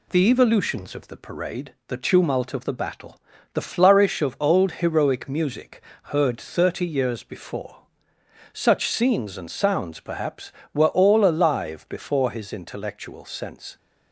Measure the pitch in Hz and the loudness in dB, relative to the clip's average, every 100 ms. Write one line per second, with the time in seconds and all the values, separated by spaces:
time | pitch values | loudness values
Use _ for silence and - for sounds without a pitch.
0 | _ 180 196 247 240 214 - 98 92 - | _ 2 4 4 4 4 0 -6 -8 -14
1 | - - - 78 80 113 147 _ _ 127 | -14 -16 -12 -8 -6 -8 -10 _ _ -6
2 | - 185 165 131 123 123 - 123 90 - | 2 4 4 0 -2 -6 -6 -6 -6 -8
3 | - - _ - _ - - - 185 202 | -18 -20 _ -20 _ -8 -6 4 6 8
4 | 202 - 143 - 147 185 190 - 170 156 | 4 2 -2 0 2 4 2 0 0 2
5 | 147 131 - 143 151 110 - - - - | 2 0 -4 -2 -2 -4 -16 -20 -20 -20
6 | - 147 139 120 - - 180 180 175 143 | -4 0 0 -2 -6 2 2 0 -2 0
7 | 127 117 - 120 - 110 - - _ _ | 0 -2 -10 -16 -8 -8 -8 -18 _ _
8 | _ _ _ _ - - - 196 - - | _ _ _ _ -20 -2 2 2 0 0
9 | 247 185 107 92 85 - 196 175 87 78 | 0 0 -4 -8 -12 0 0 0 -4 -10
10 | - 82 120 - - - - 143 156 180 | -10 -8 -8 -10 -20 -20 -8 2 2 4
11 | 196 220 196 160 170 123 82 80 _ - | 4 6 4 4 2 0 -4 -10 _ -12
12 | - 143 127 113 104 104 85 104 104 - | -2 0 0 -2 -8 -10 -10 -8 -8 -8
13 | - 80 - - 101 65 - - _ _ | -14 -14 -14 -10 -10 -10 -20 -20 _ _
14 | _ | _